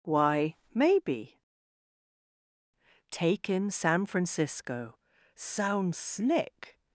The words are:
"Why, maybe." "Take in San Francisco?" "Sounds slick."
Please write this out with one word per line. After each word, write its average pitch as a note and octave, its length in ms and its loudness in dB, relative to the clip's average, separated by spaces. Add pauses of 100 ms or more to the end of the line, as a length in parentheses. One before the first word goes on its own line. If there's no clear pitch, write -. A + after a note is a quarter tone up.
"Why, D3+ 520 2 (180)
maybe." B3+ 640 0 (1700)
"Take F3+ 380 0
in G3 200 0
San F3+ 380 0
Francisco?" C#3+ 920 -4 (360)
"Sounds G3 640 -2
slick." - 840 -4 (160)